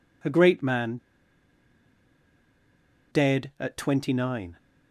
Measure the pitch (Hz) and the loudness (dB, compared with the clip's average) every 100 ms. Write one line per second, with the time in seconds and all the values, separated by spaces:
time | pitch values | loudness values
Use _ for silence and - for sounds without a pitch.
0 | _ _ 156 151 180 - 135 123 117 120 | _ _ 0 4 4 4 -2 -2 -4 -8
1 | _ _ _ _ _ _ _ _ _ _ | _ _ _ _ _ _ _ _ _ _
2 | _ _ _ _ _ _ _ _ _ _ | _ _ _ _ _ _ _ _ _ _
3 | _ 156 139 135 135 _ 131 - - 139 | _ 0 2 0 -4 _ -10 -6 -2 -2
4 | 139 127 127 123 87 85 _ _ _ | -2 -2 -2 -6 -10 -16 _ _ _